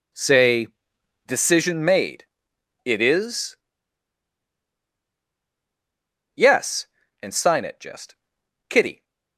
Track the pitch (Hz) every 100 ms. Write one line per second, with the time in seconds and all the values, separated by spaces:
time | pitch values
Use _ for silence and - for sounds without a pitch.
0 | _ - - 135 127 120 110 _ _ _
1 | _ _ - 131 - 170 180 165 160 185
2 | 90 65 _ _ _ _ _ _ 127 104
3 | 120 170 226 226 - - _ _ _ _
4 | _ _ _ _ _ _ _ _ _ _
5 | _ _ _ _ _ _ _ _ _ _
6 | _ _ _ - 240 - - - - _
7 | _ _ 101 - 175 156 92 - - -
8 | - _ _ _ _ _ _ 254 127 -
9 | _ _ _